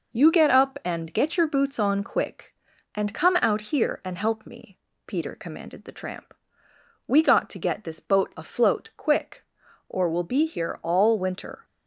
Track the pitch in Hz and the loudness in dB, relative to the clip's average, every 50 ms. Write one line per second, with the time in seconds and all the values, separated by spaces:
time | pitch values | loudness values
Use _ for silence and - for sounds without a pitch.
0 | _ _ _ 220 277 320 320 339 311 285 254 262 269 269 _ - - 180 170 170 | _ _ _ 4 4 6 6 6 4 4 4 4 2 2 _ -8 -6 -4 -4 -4
1 | 165 160 _ 208 285 311 - - 330 302 - 277 277 269 - - 208 202 196 196 | -6 -4 _ 0 0 0 2 0 0 0 2 0 0 0 0 -2 0 0 0 -2
2 | 202 - - 185 147 - - - - _ _ _ _ _ _ _ _ _ _ 214 | -4 -2 -2 -2 -2 -2 -6 -18 -20 _ _ _ _ _ _ _ _ _ _ -4
3 | 214 202 208 - 320 359 370 - - 226 208 208 214 - - 277 220 - - - | -4 -4 -4 0 0 2 2 2 0 0 -2 -2 -4 -2 0 0 0 0 -2 -6
4 | - 185 180 170 208 226 220 220 - - - - - - 190 _ _ _ _ _ | -8 -8 -8 -2 -2 -2 -2 -2 -8 -14 -14 -14 -16 -20 -20 _ _ _ _ _
5 | _ - - 175 - - - _ - 165 156 - - - - - - - - - | _ -6 -6 -4 -4 -4 -10 _ -10 -10 -10 -10 -10 -12 -14 -14 -14 -14 -14 -10
6 | - 143 98 - _ _ - _ _ _ _ _ _ _ _ _ _ _ _ _ | -10 -10 -10 -10 _ _ -20 _ _ _ _ _ _ _ _ _ _ _ _ _
7 | _ - 247 302 320 277 226 202 - - - 185 165 175 - - _ 165 160 - | _ 2 2 4 6 6 2 2 2 -4 -10 -4 -2 -2 -2 -2 _ -10 -10 -10
8 | _ _ 202 196 170 - _ - 156 - - - 240 208 156 - _ - _ - | _ _ 2 2 2 0 _ -14 -14 -10 0 2 2 2 2 0 _ -16 _ -6
9 | - - 294 - - _ - - _ _ _ _ _ _ - _ _ _ - 185 | 0 0 0 0 0 _ -20 -20 _ _ _ _ _ _ -20 _ _ _ -4 -2
10 | 185 165 160 175 170 175 240 277 320 320 - 170 165 165 - - - 165 175 185 | 0 0 0 -2 -2 0 0 0 0 0 -2 -6 -6 -6 -6 -6 -4 0 2 4
11 | 208 226 226 196 185 185 185 - - - - - _ _ _ _ _ | 4 4 2 2 -2 -4 -4 -6 -10 -12 -12 -14 _ _ _ _ _